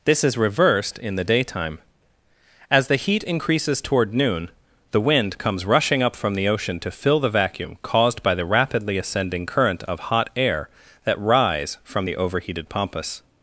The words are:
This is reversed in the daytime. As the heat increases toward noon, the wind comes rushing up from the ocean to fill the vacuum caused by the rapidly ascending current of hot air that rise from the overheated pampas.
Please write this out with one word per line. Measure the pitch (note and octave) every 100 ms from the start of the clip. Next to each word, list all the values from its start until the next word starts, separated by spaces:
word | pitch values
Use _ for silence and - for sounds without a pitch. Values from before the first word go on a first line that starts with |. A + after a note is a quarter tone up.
This | - D3+
is | C#3+ A#2
reversed | G#2+ G#2+ F3 G2+ - -
in | A2
the | F#2+
daytime. | F#2 A#2 B2+ F#2+ D#2+ D#2+ _ _ _ _ _ _ _ _ -
As | C3+ C3
the |
heat | C#3 - G#3
increases | - E3 - D#3+ - C3+
toward | - C3+ G#2+
noon, | A#2 C#3 E2+ E2+ _ _ _ _
the | G#2+
wind | A#2 D3 G2+ -
comes | A2+ F#2+
rushing | F#2 C3+ - C#3
up | B2
from | - G#2+
the | G2 G2
ocean | G#2+ - F2
to | F#2+
fill | - C#3 D3+
the | C3
vacuum | G#2+ F#2+ - D#2+ E2
caused | - A2+ A#2+ A2+
by | G2
the | F2+
rapidly | F2 G#2+ C3+ A#2 G#2 G2
ascending | - G2+ F#2 F2
current | F2 - A#2+ F2
of | - F2
hot | - A#2 - -
air | C3 D#2+ C#2+ _ - _
that | - G2+
rise | G#2 B2+ A2+ D#2 D2 -
from | - G#2
the | F#2
overheated | D#2+ F#2 F#2 - F2 -
pampas. | G#2 G2+ - - - _ _